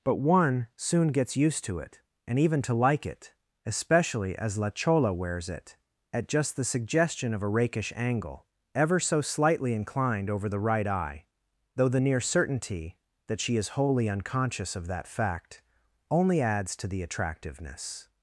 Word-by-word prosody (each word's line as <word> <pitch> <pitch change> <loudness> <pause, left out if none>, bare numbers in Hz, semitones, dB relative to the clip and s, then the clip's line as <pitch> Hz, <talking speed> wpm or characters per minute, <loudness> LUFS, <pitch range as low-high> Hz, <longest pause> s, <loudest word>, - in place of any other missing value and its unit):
But - - +2
one 140 -5 +4
soon 170 +2 +2
gets 135 -3 0
used 150 +1 +3
to 90 -5 -5
it, - - -15 0.2
and 120 +3 0
even 160 -2 +4
to 125 - -1
like 130 +4 +3
it, - - -11 0.3
especially 110 - +2
as 110 +1 -4
la 105 -1 -1
chola 155 - +3
wears 90 -1 -5
it - - -11 0.4
at - - -3
just 150 -1 0
the 135 - -1
suggestion 130 +1 +1
of 105 - -4
a 105 - -2
rakish 110 0 0
angle, 115 - -4 0.3
ever 155 +6 +4
so 160 -1 +2
slightly 150 -4 +2
inclined 110 -1 -2
over 105 +1 -2
the 100 0 -3
right 110 0 +1
eye, 85 -7 -4 0.5
though 130 0 +5
the 130 0 +2
near 130 -1 +3
certainty 110 - -1 0.3
that 110 - -4
she 120 -2 0
is 100 -4 -1
wholly 135 -2 +1
unconscious 100 0 -3
of 90 -4 -8
that 90 -3 -6
fact - - -4 0.5
only 175 +1 +4
adds 105 -5 0
to - - -7
the 95 -1 -5
attractiveness. 85 - -7
120 Hz, 170 wpm, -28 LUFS, 100-140 Hz, 0.5 s, though